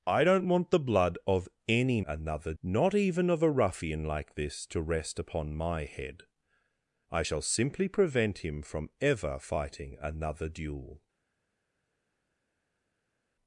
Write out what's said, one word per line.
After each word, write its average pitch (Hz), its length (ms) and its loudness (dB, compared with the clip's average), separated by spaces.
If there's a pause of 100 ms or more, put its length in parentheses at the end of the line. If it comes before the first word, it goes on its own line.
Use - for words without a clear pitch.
I 104 160 4
don't 185 240 4
want 180 240 4
the 185 80 6
blood 98 480 4
of 92 200 2 (200)
any 120 380 2
another 78 560 -4
not 117 320 2
even 180 380 2
of 160 100 2
a 160 100 6
ruffian 90 540 0
like 76 300 -4
this 73 320 -6
to 87 140 -2
rest 80 360 -2
upon 78 380 -4
my 80 300 -2
head. 69 360 -10 (880)
I 85 140 -2
shall 80 220 -2
simply 139 440 0
prevent 131 520 2
him 73 240 -6
from 78 260 -6 (100)
ever 90 400 0
fighting 73 640 -6
another 78 480 -6
duel." 73 540 -10 (2500)